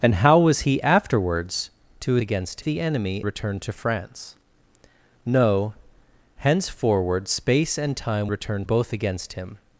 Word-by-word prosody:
And 120 -3 +5
how 145 - +8
was 160 -4 +5
he 140 -1 +1
afterwards 95 - +1 0.3
to 125 -1 0
against 100 -5 -5
the 155 -1 -2
enemy 110 - -2
return 105 -1 -5
to - - -7
France? - - -6 0.9
No, 110 -5 +2 0.6
henceforward 105 - 0
space 145 - +1
and 145 -3 -3
time 105 -5 -3
return 105 -1 -5
both 115 +4 -1
against 100 -5 -5
him. 95 +3 -12
110 Hz, 130 wpm, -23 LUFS, 100-140 Hz, 0.9 s, how